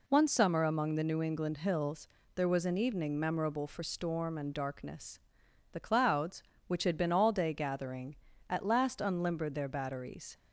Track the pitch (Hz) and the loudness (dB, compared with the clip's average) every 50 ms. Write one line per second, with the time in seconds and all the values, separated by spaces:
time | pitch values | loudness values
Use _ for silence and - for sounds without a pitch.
0 | _ _ 269 294 311 285 - - 214 180 170 160 160 156 156 156 151 156 156 156 | _ _ 6 6 6 6 6 4 4 6 6 4 4 4 2 2 0 0 0 0
1 | 160 160 160 160 160 160 160 156 156 151 156 147 156 196 185 156 147 143 160 - | 2 0 0 0 0 0 0 -2 -2 -2 -4 -2 -2 0 0 0 0 -2 -4 -6
2 | - _ _ _ _ _ _ - 180 175 180 175 165 180 175 185 233 254 226 185 | -12 _ _ _ _ _ _ 0 2 2 2 2 2 0 0 0 0 0 0 -2
3 | 156 147 147 147 156 160 165 160 156 156 147 151 147 - - - 165 - - - | -2 0 0 0 0 0 0 0 0 -2 -2 -4 -6 -6 -8 -10 -8 -8 -6 -6
4 | 175 170 165 165 165 165 165 156 143 143 143 151 139 139 143 - - 147 151 151 | -4 -4 -2 -2 -2 -4 -4 -4 -6 -6 -4 -4 -4 -6 -6 -8 -12 -12 -12 -12
5 | - - - - _ _ _ _ _ _ _ _ _ _ - 175 - - 220 240 | -14 -16 -18 -18 _ _ _ _ _ _ _ _ _ _ -14 -14 -2 2 2 4
6 | 262 208 156 147 147 180 - - - _ _ - _ - 180 170 - 185 165 151 | 4 4 4 2 0 -2 -6 -12 -20 _ _ -20 _ -4 -2 2 2 0 2 2
7 | 175 170 175 185 208 226 208 196 170 160 151 - 151 139 139 135 135 131 131 127 | 0 2 4 4 4 4 4 2 0 0 0 -2 -2 -4 -2 -4 -6 -6 -6 -8
8 | 127 135 151 - - - - - - - 190 - - 202 226 247 262 254 - - | -8 -10 -12 -16 -20 -20 -20 -20 -6 -4 -4 -2 0 2 2 2 2 0 -2 -2
9 | - 202 185 175 175 175 170 151 156 151 135 151 143 135 131 143 135 131 135 127 | -2 -2 0 0 0 0 0 0 -2 -4 -2 -4 -4 -4 -4 -4 -4 -4 -6 -6
10 | 127 123 - - - - - _ _ _ | -8 -10 -12 -12 -14 -16 -18 _ _ _